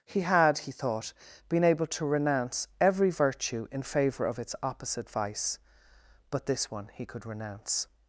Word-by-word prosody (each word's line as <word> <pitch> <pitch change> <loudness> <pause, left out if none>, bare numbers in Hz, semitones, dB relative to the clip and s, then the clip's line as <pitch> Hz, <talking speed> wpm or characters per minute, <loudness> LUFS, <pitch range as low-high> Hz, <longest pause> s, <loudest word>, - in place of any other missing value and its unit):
He 200 - -1
had, 165 -5 +6
he 140 - -9
thought, 110 -3 -4 0.4
been 170 +1 +3
able 165 -1 +5
to 160 0 -3
renounce 145 -3 +1
every 190 +1 +5
virtue 135 -7 0
in 135 0 -5
favour 135 -1 0
of 120 - -3
its 120 - -6
opposite 130 -2 -4
vice 105 -1 -2 0.7
but 140 -2 -3
this 135 -2 -1
one 105 -1 -9
he 125 - -9
could 120 -1 -12
renounce. 110 -1 -3
135 Hz, 165 wpm, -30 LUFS, 115-155 Hz, 0.7 s, had